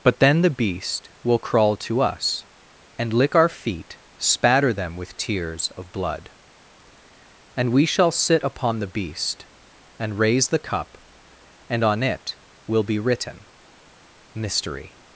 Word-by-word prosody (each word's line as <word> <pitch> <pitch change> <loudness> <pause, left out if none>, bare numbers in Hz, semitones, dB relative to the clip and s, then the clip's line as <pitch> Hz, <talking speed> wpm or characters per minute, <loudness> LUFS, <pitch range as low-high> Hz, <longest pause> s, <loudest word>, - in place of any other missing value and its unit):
But 125 -2 +4
then 140 +5 +6
the 180 - +5
beast 105 - -3
will 120 -1 +3
crawl 105 -3 +2
to - - -2
us - - 0 0.5
and 115 -1 -3
lick 135 +7 +3
our 165 0 +7
feet 110 - -8 0.2
spatter 130 +1 +4
them 90 -5 -6
with 90 +1 -11
tears 85 -6 -3
of 90 0 -13
blood. 90 -4 -6 1.2
And 125 -1 0
we 135 +5 +5
shall 170 +1 +4
sit 165 -1 +3
upon 120 -4 -2
the 100 - -4
beast 95 -5 -4 0.5
and 110 -3 -5
raise 115 +4 +4
the 160 - 0
cup, - - -6 0.7
and 115 -1 -1
on 105 0 +2
it 130 - -2 0.3
will 110 0 +2
be 105 +1 -2
written, 125 +2 -3 0.9
"Mystery." 110 -3 -4
115 Hz, 145 wpm, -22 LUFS, 100-130 Hz, 1.2 s, our